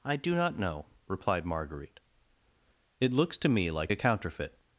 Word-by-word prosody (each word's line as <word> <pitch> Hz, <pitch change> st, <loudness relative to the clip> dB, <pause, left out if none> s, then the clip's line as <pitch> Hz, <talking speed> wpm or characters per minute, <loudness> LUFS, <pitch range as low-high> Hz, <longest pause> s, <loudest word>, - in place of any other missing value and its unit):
"I 145 Hz, +1 st, 0 dB
do 175 Hz, +5 st, 0 dB
not 175 Hz, 0 st, +2 dB
know," 85 Hz, -8 st, -3 dB, 0.2 s
replied 95 Hz, -2 st, -1 dB
Marguerite. 80 Hz, -4 st, -6 dB, 1.0 s
"It 130 Hz, 0 st, +3 dB
looks 155 Hz, +5 st, +3 dB
to 165 Hz, -, +3 dB
me 100 Hz, -9 st, +3 dB
like 80 Hz, +5 st, 0 dB
a 105 Hz, -, +2 dB
counterfeit." 115 Hz, -1 st, -1 dB
100 Hz, 165 wpm, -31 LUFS, -, 1.0 s, It